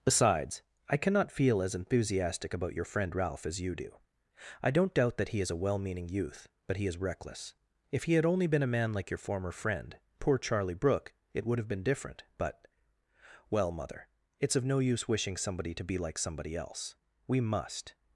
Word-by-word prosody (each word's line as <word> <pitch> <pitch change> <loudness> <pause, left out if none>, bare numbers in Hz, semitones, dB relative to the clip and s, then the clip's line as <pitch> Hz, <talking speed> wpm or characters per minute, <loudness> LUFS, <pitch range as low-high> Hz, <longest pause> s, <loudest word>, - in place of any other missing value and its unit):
Besides, - - +5 0.3
I 145 - +4
cannot 195 +4 +3
feel 130 -8 +4
as 95 0 -1
enthusiastic 95 -2 +1
about - - -3
your - - -3
friend - - -1
Ralph - - -2
as 85 +4 -3
you 90 -1 -3
do. - - -10 0.7
I 125 - +4
don't 180 +5 +4
doubt 125 -5 +4
that 100 -3 0
he 105 - 0
is 90 - -1
a - - -2
well 100 +4 0
meaning 90 -3 -5
youth, 95 +1 -4 0.2
but 95 - -1
he 100 -1 0
is 85 -3 -3
reckless. 95 -1 -6 0.4
If - - -1
he 170 - +3
had 160 -1 +6
only 180 +1 +4
been 155 -3 +4
a 120 -3 +2
man 115 -1 +1
like 95 -4 -4
your - - -2
former 95 -2 -4
friend, - - -3 0.2
poor 140 -3 +4
Charlie 100 -7 0
Brooke, 85 - +2 0.2
it - - -3
would 120 +1 +2
have 110 - -4
been 100 -3 -4
different, 135 +4 -1 0.2
but" - - -4 0.8
"Well, 100 -5 +3
mother, 85 -3 -10 0.3
it's 140 +1 +3
of 135 -2 +3
no 135 0 +3
use 125 -3 +2
wishing 100 -5 +1
somebody 90 -3 -3
to 90 - -6
be 90 +1 -2
like 80 -3 -5
somebody - - -3
else. - - -6 0.3
We 130 +2 +3
must 110 -4 -2
100 Hz, 205 wpm, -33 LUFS, 95-130 Hz, 0.8 s, had